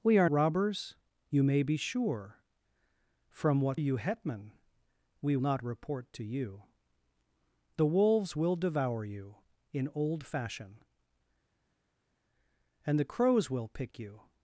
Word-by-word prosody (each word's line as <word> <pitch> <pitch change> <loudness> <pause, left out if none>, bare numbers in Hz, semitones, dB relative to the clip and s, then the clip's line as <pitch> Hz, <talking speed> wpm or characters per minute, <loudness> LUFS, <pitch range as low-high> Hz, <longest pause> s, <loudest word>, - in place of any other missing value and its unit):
"We 225 -1 +7
are 180 -3 +7
robbers, 175 +7 +2 0.4
you 140 -1 +5
may 140 +1 +5
be 150 +3 +1
sure." 135 - -3 0.9
"From 145 -3 +2
what 135 +3 0
you 140 -4 0
hetman? 120 - -5 0.7
We 145 -1 +2
not 135 -1 0
report 125 +2 -7
to 120 - -10
you." 105 -4 -6 1.1
"The 155 - +5
wolves 195 0 +4
will 175 +3 +2
devour 135 -11 -1
you, 100 0 -12 0.4
in 140 -1 -2
old 150 +1 -1
fashion." 115 -6 -8 2.0
"And 150 0 +2
the 145 - +2
crows 245 - +3
will 125 -4 -4
pick 130 +1 -10
you!" 110 -1 -13
140 Hz, 125 wpm, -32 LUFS, 120-165 Hz, 2.0 s, We